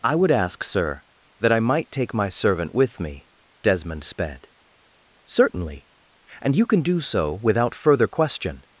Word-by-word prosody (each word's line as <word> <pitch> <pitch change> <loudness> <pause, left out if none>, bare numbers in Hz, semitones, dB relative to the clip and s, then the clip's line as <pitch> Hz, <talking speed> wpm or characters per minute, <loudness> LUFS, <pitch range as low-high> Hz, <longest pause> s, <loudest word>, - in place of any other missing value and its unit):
"I 150 - +2
would 185 +3 +4
ask, 90 -2 +1
sir, - - -2 0.4
that 115 - +3
I 115 - +5
might 130 +8 0
take 130 -3 -3
my 100 -3 -1
servant 85 -3 0
with 130 -1 +1
me," 75 -5 -10 0.3
Desmond 80 -4 0
sped. - - -5 0.8
"Certainly; 80 -5 0 0.5
and 135 0 +1
you 225 - +4
can 215 -6 +3
do 175 +2 0
so 85 - 0
without 115 +4 +1
further 145 -5 +4
question. 125 - -1
115 Hz, 155 wpm, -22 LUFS, 85-140 Hz, 0.8 s, I